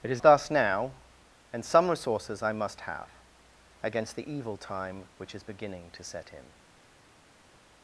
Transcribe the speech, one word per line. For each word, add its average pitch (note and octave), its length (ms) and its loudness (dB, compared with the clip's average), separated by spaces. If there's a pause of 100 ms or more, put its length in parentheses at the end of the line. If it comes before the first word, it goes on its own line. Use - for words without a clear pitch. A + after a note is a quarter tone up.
It A2+ 60 -4
is B2 120 -2
thus D3 280 10
now, B2 440 2 (580)
and A#2 140 -6
some F3 240 6
resources A2 520 -2
I A2 120 -2
must G#2+ 280 -4
have - 280 -10 (760)
against A2 320 -4
the - 140 -10
evil A#2+ 260 -6
time F#2+ 640 -10
which G2 180 -14
is G2 80 -12
beginning F#2 500 -12
to F2+ 120 -18
set - 280 -14
in. C2+ 200 -20 (1300)